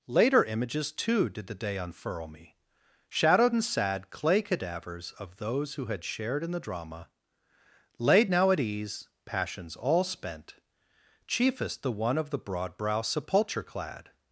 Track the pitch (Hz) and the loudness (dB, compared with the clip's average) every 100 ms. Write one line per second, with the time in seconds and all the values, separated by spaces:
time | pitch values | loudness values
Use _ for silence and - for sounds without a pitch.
0 | - 131 247 254 113 110 120 151 147 - | 2 4 6 6 4 0 0 -2 -4 -4
1 | - 233 123 101 98 98 107 98 90 - | 0 2 2 -2 -10 -6 -4 -2 -4 -6
2 | 110 87 78 78 82 _ _ _ _ _ | -6 -6 -6 -12 -20 _ _ _ _ _
3 | _ - 156 190 240 233 220 - 101 98 | _ 2 6 6 6 4 0 0 0 -2
4 | - - 151 202 214 165 87 85 87 87 | -6 -2 2 2 2 -2 -2 -6 -8 -10
5 | 87 - 95 90 110 135 147 - 110 101 | -10 -12 -14 -6 -4 -2 -4 -6 -4 -4
6 | - - 110 143 165 175 110 90 80 82 | -6 -6 -4 -4 -4 -6 -6 -6 -6 -12
7 | 82 _ _ _ _ _ _ _ _ _ | -14 _ _ _ _ _ _ _ _ _
8 | 120 185 214 180 190 180 110 104 104 - | 4 6 6 4 4 2 0 -2 -6 -10
9 | - _ - 101 90 - 85 - 123 170 | -16 _ -6 -4 -2 -6 -10 -6 0 0
10 | 185 - 92 78 - - _ _ _ _ | 0 -6 -8 -8 -14 -20 _ _ _ _
11 | _ _ - - 254 262 110 - 135 104 | _ _ -6 2 2 2 -6 -2 -4 0
12 | 113 147 143 131 - 90 90 - 107 107 | 0 0 0 -4 -2 -4 -4 -2 0 0
13 | 113 156 - 196 220 113 90 98 80 - | 0 -4 2 2 2 -4 -6 -8 -6 -10
14 | - _ _ | -18 _ _